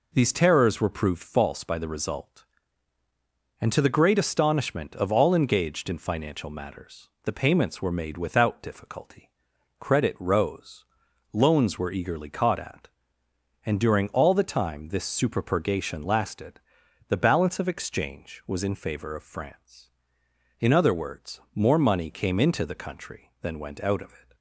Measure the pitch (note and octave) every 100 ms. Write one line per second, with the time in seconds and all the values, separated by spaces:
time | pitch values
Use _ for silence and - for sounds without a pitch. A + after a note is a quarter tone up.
0 | _ C3+ A#2+ - F3 D#3 A#2 - G#2+ -
1 | G2+ F2 - B2 F#2+ C#2+ - E2+ D#2+ D#2
2 | - C#2+ - _ _ _ _ _ _ _
3 | _ _ _ _ _ _ A#2 D3+ C#3 C3+
4 | E3+ G#3 - - D3+ D#3 - F2 D2+ -
5 | G2 G#2+ D#3 F3+ C3+ G2+ D#2+ D2+ - E2+
6 | - E2 D2+ C#2+ D2+ D2+ C#2+ - - -
7 | _ _ - - C3+ F3 F#2+ - F#2+ F2
8 | D#2+ D#2 E2+ B2+ A#2+ - - - - -
9 | - - _ _ _ _ _ _ - C#3
10 | A#2+ - F2+ G2+ E2+ D#2+ - - _ _
11 | _ _ _ G#2+ C#3 D#3+ A2 - F2+ F#2+
12 | F2+ D#2+ D2 - A#2 F2 D#2+ - - _
13 | _ _ _ _ _ _ - G2+ A#2 G#2
14 | G2+ B2+ D#3+ F#3+ F#3+ - F2 D2+ D#2 F#2
15 | - - B2 G2+ - F2+ F2+ G2 - D#2+
16 | D#2+ A2 G2+ - D#2 _ _ _ _ _
17 | _ F#2 A2+ D3 F3+ - F#3 E3+ - -
18 | C#2+ C#2+ - - - F#2 G2 G2 - D2
19 | D#2 D#2 _ - C#2+ - _ - _ _
20 | _ _ _ _ _ _ A#2 D#3 D3+ F2
21 | C#2+ C2 - - _ G#2+ A2 D#3+ C3 F#2
22 | D#2+ - G2 F#2 D#3 - D2+ D#2 - C#2
23 | - - _ _ E2+ D#2 D2 D2 G2+ G2+
24 | G2 - _ _